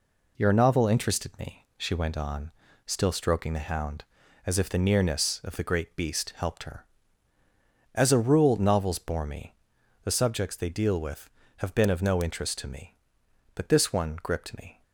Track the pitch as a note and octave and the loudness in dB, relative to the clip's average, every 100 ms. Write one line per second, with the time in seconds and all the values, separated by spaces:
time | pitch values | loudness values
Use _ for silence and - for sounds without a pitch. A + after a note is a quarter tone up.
0 | _ _ _ - G#2 G#2 B2 B2+ A2 A2+ | _ _ _ 2 4 6 6 6 4 4
1 | - - - - - - _ _ - E2+ | 2 -2 -6 -12 -14 -14 _ _ -4 -2
2 | D#2+ D#2+ D2 D2 D#2 _ _ _ - - | -2 -2 -6 -6 -10 _ _ _ -10 -2
3 | F#2+ - - E2 - D#2+ D2+ D#2+ D2+ D2 | -2 0 0 0 0 -6 -4 -4 -4 -10
4 | - _ _ _ - F#2 F#2 F#2 F#2+ G2+ | -16 _ _ _ -4 -2 0 0 4 4
5 | F#2 C#2 - - - - - F2 E2 - | 2 0 -4 -4 -10 -10 -4 -4 -4 -6
6 | D#2+ - - - E2+ - - - _ _ | -4 -4 -8 -6 -6 -6 -16 -16 _ _
7 | _ _ _ _ _ _ _ _ _ - | _ _ _ _ _ _ _ _ _ 0
8 | C3 C3 A2+ D3+ D3+ G#2+ G2+ G#2 F#2+ E2+ | 4 4 6 6 6 4 4 4 2 -4
9 | - E2 D2 D2 - _ _ _ _ _ | -6 -6 -6 -10 -14 _ _ _ _ _
10 | - - B2 A2+ F#2+ - F2 E2+ G#2+ F2 | -4 0 0 0 -6 -6 -6 -2 0 0
11 | D#2 D2 - _ _ _ F#2+ - G#2 F2 | -4 -10 -16 _ _ _ -4 0 2 2
12 | G2 F#2 E2 - - - C#2 C2 - _ | 0 0 -2 -4 -8 -8 -10 -14 -18 _
13 | _ _ _ _ _ - - D3+ - F#2+ | _ _ _ _ _ -12 2 2 2 -2
14 | D#2+ D#2 - E2 - - - _ _ | -4 -6 -6 -6 -6 -18 -18 _ _